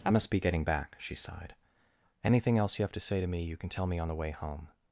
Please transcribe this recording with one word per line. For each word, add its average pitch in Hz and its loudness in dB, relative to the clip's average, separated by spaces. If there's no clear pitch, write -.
"I 95 2
must 107 4
be 98 2
getting 82 2
back," 76 -2
she - -10
sighed; 85 -6
"anything 117 4
else 104 2
you 107 2
have 98 -2
to 104 -6
say 98 0
to 92 0
me 87 -2
you 82 -6
can 90 -8
tell 92 -2
me 87 0
on 82 -2
the 80 -2
way 80 -2
home." 76 -8